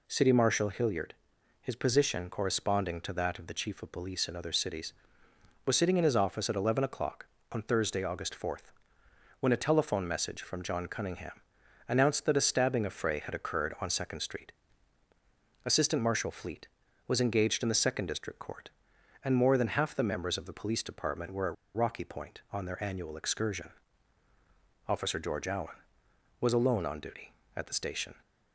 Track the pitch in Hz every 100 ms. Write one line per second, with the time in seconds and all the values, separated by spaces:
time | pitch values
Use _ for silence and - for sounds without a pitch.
0 | _ - 131 123 113 - 104 - 120 82
1 | - - _ _ _ _ - 113 131 127
2 | 139 92 90 - 98 - - 101 92 85
3 | - 90 87 - 90 - 110 - - 92
4 | 92 92 - 87 85 - 92 80 - -
5 | _ _ - _ - _ - 131 170 185
6 | 165 117 98 - - 101 104 113 135 -
7 | 71 - - _ _ 117 - 117 107 95
8 | 92 90 92 - 87 71 - - _ _
9 | _ _ - _ 131 120 - 160 - 101
10 | 87 82 - 85 - 90 87 90 90 -
11 | 98 87 - - _ _ _ - - 123
12 | 143 147 - 143 - - 127 123 101 -
13 | 82 76 - - - 85 76 - 90 -
14 | 90 80 - - - _ _ _ _ _
15 | _ _ _ _ _ _ 123 - - 147
16 | 117 110 90 - 87 76 - _ _ _
17 | - 120 123 110 110 - 117 110 131 -
18 | 90 78 - - - - - _ _ _
19 | _ - 135 127 127 135 117 - 151 -
20 | 113 90 87 87 85 - 104 113 - -
21 | 80 71 85 95 95 85 _ 107 117 -
22 | 85 - 76 - _ 101 90 90 104 95
23 | 80 78 - - 110 90 - - _ _
24 | _ _ _ _ _ _ _ _ - 101
25 | 95 90 82 76 90 98 80 - _ _
26 | _ _ _ _ 120 120 123 110 80 76
27 | 71 - - _ _ - - - 76 -
28 | - - _ _ _